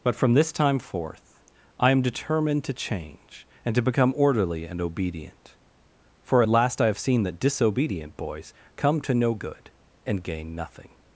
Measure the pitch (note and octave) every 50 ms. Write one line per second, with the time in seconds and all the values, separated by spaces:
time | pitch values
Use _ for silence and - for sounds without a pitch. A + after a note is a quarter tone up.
0 | _ B2 A#2+ - C#3 A#2+ A#2 C3+ D#3+ - - - D3+ C#3+ C#3 B2+ - - - F2+
1 | E2 D#2+ - - _ _ _ _ _ _ _ _ _ _ _ - A#2+ C3 C3+ C3+
2 | B2+ B2+ A#2+ - - - D#3 D#3+ D#3 D3+ D3 D3 C#3 - B2+ - - - A2+ F#2
3 | D#2+ D2+ - - _ _ - - - _ _ - _ A#2+ A2 B2 A#2 B2+ B2+ C#3
4 | C3 B2+ C3 D3 C#3+ C#3+ C3 A2+ F#2+ E2+ E2+ D#2+ D#2+ E2 F2 F2 F2 E2+ E2 F#2+
5 | F#2 F2+ E2 D#2+ D2+ - - _ _ - _ _ _ _ _ _ _ _ _ _
6 | _ _ _ _ _ - C3+ B2 A#2 G#2+ A2+ A#2 A#2+ B2 - - B2 A2 G2+ -
7 | - C3+ B2+ A#2+ G2+ F2+ E2+ F#2 - C#3 - - B2 A2 G2 B2 D3+ C#3+ G#2 E2
8 | D#2 D#2 - - E2+ D2+ D2+ D#2 - - - - - - _ - - C#3 D#3+ D3+
9 | - - B2 B2 A#2+ A#2 A#2 G#2 - D#2 - - _ - _ _ _ _ _ _
10 | _ B2+ G#2+ F#2+ F2 - E2 D#2+ D#2+ D#2+ E2 E2 E2 - _ - - - - _
11 | _ _ _